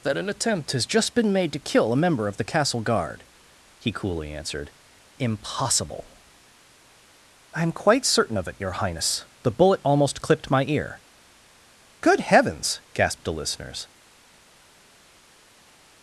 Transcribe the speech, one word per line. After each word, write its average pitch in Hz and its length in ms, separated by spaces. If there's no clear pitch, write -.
"That 143 140
an 175 120
attempt 202 420
has 127 160
just - 260
been 220 180
made 185 220
to 147 60
kill 139 340
a 135 80
member 147 260
of 101 100
the - 60
castle 139 380
guard," 90 420
he - 140
coolly 80 420
answered. 73 380
"Impossible!" - 960
"I 160 80
am 170 100
quite 226 340
certain 113 340
of 92 100
it, 87 140
your 92 180
highness. 85 480
The 127 80
bullet 185 340
almost 143 380
clipped - 300
my 135 140
ear." 131 340
"Good 339 180
heavens!" 185 640
gasped - 320
the 90 80
listeners. - 560